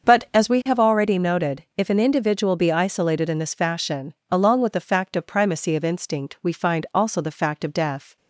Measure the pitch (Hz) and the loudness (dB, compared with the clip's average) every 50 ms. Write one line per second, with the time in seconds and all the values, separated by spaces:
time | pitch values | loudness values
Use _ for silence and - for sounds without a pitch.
0 | _ - 240 - - _ - 214 214 - 240 254 247 262 247 240 220 220 220 214 | _ 6 6 6 4 _ 2 2 2 4 0 0 0 0 2 4 4 4 4 2
1 | 214 208 202 180 180 175 175 175 160 143 135 - - _ _ - 196 - 202 208 | 2 2 2 0 2 0 0 0 0 -2 -4 -6 -10 _ _ -6 -2 0 2 2
2 | 220 - - 277 214 220 208 196 208 190 185 165 180 165 156 165 185 196 - - | 2 2 2 2 2 0 0 0 0 0 2 2 2 2 2 2 0 -2 -2 -2
3 | 175 165 160 156 160 165 160 156 160 151 - _ 170 165 170 165 - - 156 139 | 0 0 0 0 -2 -2 -2 -4 -4 -6 -4 _ -2 -2 -2 -6 -6 -6 -6 -6
4 | 135 147 - _ _ _ 180 185 196 208 240 254 247 220 - 180 - - 196 185 | -6 -12 -16 _ _ _ 0 2 2 2 2 2 0 -2 -2 -4 -4 -2 -2 -2
5 | 190 _ - 175 - - - 202 208 202 165 151 - 175 156 151 156 165 175 180 | -2 _ -6 -6 -6 -2 -2 0 0 0 -2 -2 -2 -2 -2 0 0 -2 -4 -4
6 | - - 165 143 139 139 - _ - 175 165 - - 175 170 160 156 - - 185 | -6 -6 -6 -6 -6 -10 -12 _ -4 -4 -4 -2 -2 -2 -2 -2 -4 -2 -2 -2
7 | 214 220 - 180 147 156 - - 165 151 151 _ - 147 151 170 160 151 139 135 | -2 0 -2 -4 -6 -6 -4 -4 -4 -4 -4 _ -8 -6 -2 -2 -2 -2 -4 -8
8 | - - _ _ _ | -12 -18 _ _ _